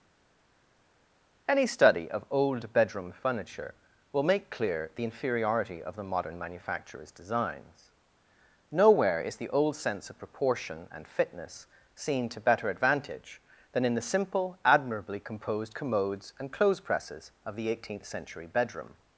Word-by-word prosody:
Any 275 -2 +5
study 85 - +6
of 105 -1 -5
old 135 -5 0
bedroom 100 -5 +2
furniture 115 -5 -5 0.4
will 140 -1 +2
make 195 +3 +2
clear 80 -9 -3
the 120 - -5
inferiority 115 - -1
of - - -10
the 105 - -7
modern 90 -3 -4
manufacturer's 85 +1 -8
designs. 105 - -5 0.8
Nowhere 205 +6 +7
is - - -5
the - - -8
old 150 +1 +2
sense - - -4
of - - -17
proportion - - -3
and - - -14
fitness - - -4 0.3
seen 130 -6 -2
to 110 - -10
better 120 +1 +3
advantage - - 0 0.3
than 125 - +1
in 120 -1 +3
the 115 - 0
simple, 190 - -1
admirably 110 -8 +4
composed 110 +1 -6
commodes 100 -7 -2
and 135 0 -7
clothes 200 +1 +3
presses - - -4
of 110 0 -9
the 115 -1 -4
eighteenth 110 -3 -5
century 80 - -10
bedroom. 115 +7 -2
115 Hz, 140 wpm, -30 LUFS, 100-140 Hz, 0.8 s, Nowhere